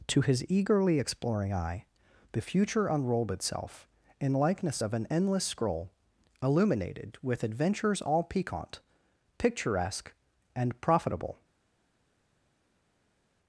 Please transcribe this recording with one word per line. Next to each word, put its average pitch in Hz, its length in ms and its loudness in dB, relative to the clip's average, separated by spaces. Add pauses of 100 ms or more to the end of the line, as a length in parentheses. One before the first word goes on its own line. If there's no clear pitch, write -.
To - 140 4
his 131 280 2
eagerly 190 500 4
exploring 104 560 -2
eye 87 320 -4 (460)
the 120 100 -2
future 208 460 0
unrolled 120 440 0
itself - 560 -8 (320)
in 135 140 0
likeness 151 480 0
of 110 140 -2
an 113 160 -4
endless 190 340 0
scroll 92 460 -4 (520)
illuminated 131 800 0
with 123 220 -2
adventures 175 580 0
all 160 200 2
piquant, - 580 -4 (580)
picturesque, 101 720 0 (420)
and 123 260 -2
profitable. - 580 0 (2000)